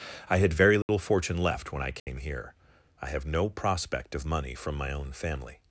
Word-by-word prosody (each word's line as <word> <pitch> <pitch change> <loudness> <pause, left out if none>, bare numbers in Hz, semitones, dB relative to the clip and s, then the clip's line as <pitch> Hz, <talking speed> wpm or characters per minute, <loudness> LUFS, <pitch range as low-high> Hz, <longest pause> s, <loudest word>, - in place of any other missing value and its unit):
I 90 - +5
had 95 -2 +5
very 95 +6 +8
little 105 0 +1
fortune 90 -1 +1
left 85 -1 0
when - - -5
I - - -2
came 65 -1 -10
here. 70 -1 -8 0.5
I - - -6
have - - -4
no 80 +7 +1
prospect 95 -4 -2
of - - -5
money 75 -6 -3
from 75 +4 -6
my 70 -1 -4
own 70 -1 -7
family. 70 -4 -7
80 Hz, 210 wpm, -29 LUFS, 70-95 Hz, 0.5 s, very